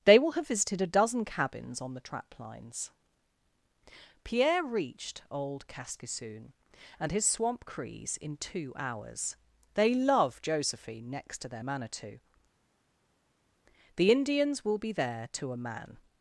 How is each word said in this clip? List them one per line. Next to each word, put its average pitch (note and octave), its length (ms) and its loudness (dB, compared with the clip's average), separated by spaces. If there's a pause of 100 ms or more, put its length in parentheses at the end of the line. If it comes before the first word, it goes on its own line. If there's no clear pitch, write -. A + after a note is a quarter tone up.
They G3+ 120 12
will D4+ 140 6
have D#4+ 160 -4
visited G3+ 340 -2
a F#3+ 60 0
dozen A3 380 2
cabins B2 560 -6
on C3 120 -8
the B2+ 60 -10
trap - 400 -12
lines. A2+ 520 -12 (1300)
Pierre D4+ 400 2
reached G#3+ 680 -6
old C#3 380 -6
Kaskisoon A#2+ 840 -12 (480)
and D#3 120 -2
his G#3+ 140 0
Swamp A#3 420 0
Crees A2+ 560 -8
in D3+ 160 -8
two D3+ 400 -8
hours. A#2 580 -8 (400)
They A3 180 6
love B3+ 480 4
Josephine A#2+ 680 -4
next - 300 -10
to B2+ 100 -10
their A#2 140 -8
Manitou. A#2+ 560 -8 (1800)
The F#3+ 160 6
Indians C#4+ 540 4
will G#3+ 140 0
be A3 140 -4
there A#2 420 -4
to C3 180 -6
a B2 60 -6
man!" A2+ 400 -10 (220)